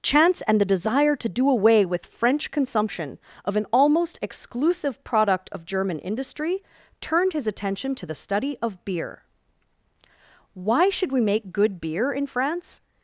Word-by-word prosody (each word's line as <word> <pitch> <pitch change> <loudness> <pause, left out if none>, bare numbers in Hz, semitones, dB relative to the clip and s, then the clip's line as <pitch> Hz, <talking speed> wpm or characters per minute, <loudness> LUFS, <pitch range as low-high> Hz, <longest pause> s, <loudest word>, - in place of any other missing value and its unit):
Chance 325 +5 +5
and 215 0 +4
the 205 - +4
desire 220 +11 +3
to 230 - -3
do 255 +9 +1
away 220 -4 +6
with 175 -1 -4
French 265 +6 0
consumption 215 - -2 0.3
of 200 +2 -2
an 210 0 +1
almost 295 +7 +4
exclusive 290 0 -1
product 200 -5 +1
of 165 - -11
German 190 -3 -2
industry 275 - -3 0.4
turned 350 +3 +1
his 295 -7 -3
attention 205 +5 -3
to - - -6
the 155 - -7
study 240 - -2
of 215 -6 -5
beer. 180 -4 -6 1.3
Why 225 - +2
should 375 -5 -1
we 265 -1 +1
make 210 -3 0
good 200 -2 +1
beer 175 - -2
in 280 +1 -2
France? 285 +7 -3
230 Hz, 155 wpm, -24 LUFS, 195-285 Hz, 1.3 s, away